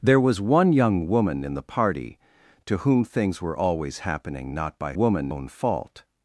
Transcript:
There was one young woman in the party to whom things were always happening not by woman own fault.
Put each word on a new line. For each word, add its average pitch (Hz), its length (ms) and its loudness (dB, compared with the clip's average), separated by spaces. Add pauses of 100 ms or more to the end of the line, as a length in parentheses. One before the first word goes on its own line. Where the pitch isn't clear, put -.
There 135 160 6
was 123 220 2
one 160 320 4
young 104 340 2
woman 92 360 0
in 71 100 -6
the 69 80 -6
party 71 560 -4 (480)
to 101 120 -2
whom 127 280 2
things 101 340 -2
were 82 160 -6
always 80 440 -2
happening 71 520 -8
not 76 280 -6
by 71 160 -6
woman 90 360 0
own 69 180 -6
fault. - 560 -6 (220)